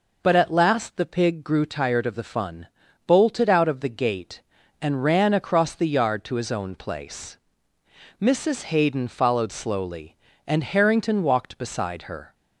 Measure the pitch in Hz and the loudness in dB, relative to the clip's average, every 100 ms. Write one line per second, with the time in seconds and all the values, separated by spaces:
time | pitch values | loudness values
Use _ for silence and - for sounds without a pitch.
0 | _ _ 185 175 156 160 175 226 - - | _ _ 2 4 4 4 4 2 -4 -6
1 | 170 - 175 165 147 151 151 - 131 120 | -4 2 0 0 -2 0 0 -2 0 0
2 | 117 110 - 117 95 82 87 _ _ _ | -2 -6 -6 -4 -4 -10 -18 _ _ _
3 | - 180 220 220 220 180 165 135 135 110 | 4 6 6 2 2 4 2 -2 -6 -2
4 | 120 95 87 - _ _ _ _ 147 139 | -2 -2 -10 -20 _ _ _ _ -4 0
5 | 139 175 208 202 - 170 160 - 165 139 | 2 2 2 0 0 0 0 -2 -2 2
6 | 113 107 - 120 113 110 95 90 - 78 | 0 -2 -4 -6 -4 -4 -6 -10 -8 -8
7 | 71 - - - _ _ _ _ _ - | -10 -16 -16 -20 _ _ _ _ _ -20
8 | - _ 220 269 311 269 - 160 151 131 | -20 _ 0 0 -2 -6 -2 2 2 0
9 | 123 - 123 123 110 - 117 101 90 85 | -6 0 2 2 -2 -6 -6 -4 -4 -10
10 | 80 _ _ _ - 156 135 196 208 226 | -14 _ _ _ -2 -2 0 2 2 2
11 | - 214 160 127 - - 120 - 90 87 | 0 0 2 0 -2 -12 -10 -6 -6 -8
12 | - 80 73 _ _ _ | -12 -14 -14 _ _ _